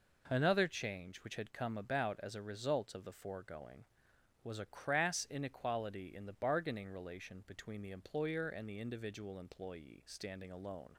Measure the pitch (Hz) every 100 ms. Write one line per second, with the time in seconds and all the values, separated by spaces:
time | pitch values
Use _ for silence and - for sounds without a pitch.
0 | _ _ - 127 160 196 180 - 113 95
1 | 90 - 107 - 107 - 120 107 101 139
2 | 113 101 104 110 104 104 123 143 104 98
3 | 92 - 101 95 92 78 62 67 113 _
4 | _ _ _ _ 117 107 101 - - 143
5 | 175 175 - 139 139 - 123 117 110 98
6 | 92 98 101 101 123 160 160 110 98 95
7 | 90 90 - 95 - 95 - 107 98 95
8 | - 151 156 160 160 101 110 101 117 117
9 | 110 107 104 95 90 - 92 87 69 53
10 | - - 101 95 92 92 101 92 65